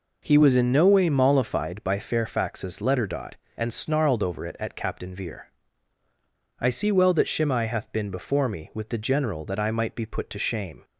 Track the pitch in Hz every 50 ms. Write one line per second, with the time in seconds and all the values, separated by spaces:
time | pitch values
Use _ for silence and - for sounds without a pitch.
0 | _ _ _ _ _ - 147 147 151 139 127 127 120 123 127 143 175 196 202 196
1 | 185 165 143 135 127 135 143 139 123 - - 80 76 80 92 - _ 92 101 98
2 | - - 120 117 113 - - 110 95 87 - - - 92 - - - 127 139 135
3 | 113 95 85 71 60 50 - _ _ _ _ - - 120 - - - - 156 156
4 | 156 147 127 107 101 90 85 71 85 85 - - 104 - - - - 95 90 -
5 | 90 92 92 92 95 82 65 - - _ _ _ _ _ _ _ _ _ _ _
6 | _ _ _ _ _ _ _ _ _ _ _ _ - 127 123 - - 208 202 185
7 | 180 185 175 160 - - - - 156 147 135 120 113 113 120 110 - _ - 110
8 | 104 101 92 92 - - 139 143 139 120 101 82 78 - _ - - _ - 107
9 | 107 - 131 147 143 110 85 78 78 101 98 101 107 110 110 113 113 113 _ -
10 | 113 - - - 104 _ - 104 - - - 110 101 87 78 - - _ _